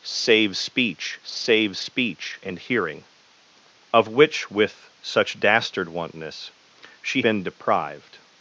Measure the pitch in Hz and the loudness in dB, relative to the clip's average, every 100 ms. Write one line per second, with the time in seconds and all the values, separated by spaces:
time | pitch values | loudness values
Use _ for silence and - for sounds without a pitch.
0 | - - - 110 107 92 - - 120 80 | -8 -4 4 4 4 -2 -6 -2 -4 -4
1 | - - - - - 110 110 92 - - | -12 -12 -14 -8 2 2 2 -4 -8 -4
2 | 120 80 - - 98 87 - 120 85 73 | -6 -6 -14 -12 -12 -12 -4 -2 -2 -8
3 | - _ _ _ _ _ _ _ _ 117 | -18 _ _ _ _ _ _ _ _ 2
4 | 107 117 151 - - 98 104 - - _ | 2 4 4 4 -4 0 0 0 -20 _
5 | - 113 101 - 104 113 120 - 87 82 | -2 0 0 2 4 4 2 -6 -6 -6
6 | 82 80 80 - - _ _ _ - - | -8 -10 -12 -12 -18 _ _ _ -20 -12
7 | - 135 117 107 87 - - 98 73 73 | -4 0 2 0 -4 -6 0 0 0 -12
8 | - - _ _ | -20 -20 _ _